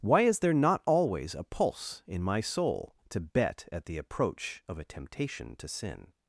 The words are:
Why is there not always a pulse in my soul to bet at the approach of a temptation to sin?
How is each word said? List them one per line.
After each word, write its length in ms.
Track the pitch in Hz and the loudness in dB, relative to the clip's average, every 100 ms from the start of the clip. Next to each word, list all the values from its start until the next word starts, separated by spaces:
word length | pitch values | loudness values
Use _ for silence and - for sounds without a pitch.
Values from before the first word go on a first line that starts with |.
Why 200 | 104 165 | 6 6
is 180 | 240 214 | 6 4
there 140 | 180 | 4
not 280 | 156 151 190 - | 6 4 4 4
always 480 | 160 156 85 76 | 4 4 0 -4
a 80 | 135 | -8
pulse 580 | - - 185 - - - - | -10 0 0 0 -12 -12 -6
in 160 | 90 | -2
my 180 | 90 104 | 0 0
soul 540 | - - 165 58 - _ _ | -2 -2 0 -2 -6 _ _
to 100 | - | -8
bet 480 | 80 131 101 - - | -2 0 0 -2 -10
at 140 | 85 | -10
the 140 | - 78 | -6 -8
approach 640 | - - 110 - - - - | -8 0 0 0 -10 -10 -10
of 120 | 80 | -10
a 60 | 76 | -10
temptation 720 | 76 67 - 139 - 60 - | -12 -12 -8 -8 -8 -12 -12
to 100 | - | -12
sin? 460 | - 104 50 50 _ | -8 -8 -10 -16 _